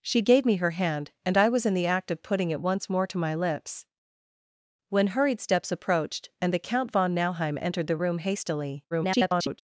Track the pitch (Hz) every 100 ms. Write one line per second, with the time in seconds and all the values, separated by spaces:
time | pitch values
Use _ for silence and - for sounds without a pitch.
0 | - 233 214 262 247 190 175 165 180 147
1 | 147 _ - 185 220 247 226 185 175 185
2 | - 165 - 190 175 156 180 190 - 185
3 | 190 180 160 156 175 147 - - - _
4 | _ _ _ _ _ _ _ _ _ 196
5 | 196 214 285 240 - 180 - - - 170
6 | 151 - - _ 180 175 - 247 254 202
7 | 185 175 175 170 156 151 175 175 160 160
8 | 175 170 185 202 - 151 143 143 _ 165
9 | 185 185 185 175 139 - _